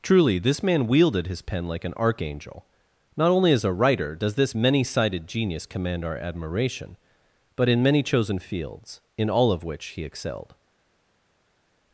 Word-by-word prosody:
Truly, 165 - +5
this 135 - 0
man 170 - +2
wielded 135 - +4
his 90 -2 -7
pen 85 -4 -6
like 85 +2 -7
an 90 - -5
archangel. 90 -11 -4 0.5
Not 165 +3 +3
only 185 -2 +5
as 125 -7 +3
a 95 -3 +1
writer 110 - +1
does 105 +5 -3
this 135 -3 +1
many 130 +4 +3
sided 110 -9 -1
genius 95 -5 -4
command 90 -2 -5
our 80 -1 -5
admiration, 85 +10 -5 0.6
but 125 -1 +2
in 120 0 +4
many 140 +2 +4
chosen 115 -7 0
fields, 90 0 -10
in 110 -1 -1
all 120 0 +4
of 85 -3 -3
which 80 -3 -9
he - - -9
excelled. - - -10
110 Hz, 165 wpm, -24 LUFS, 90-130 Hz, 0.6 s, Truly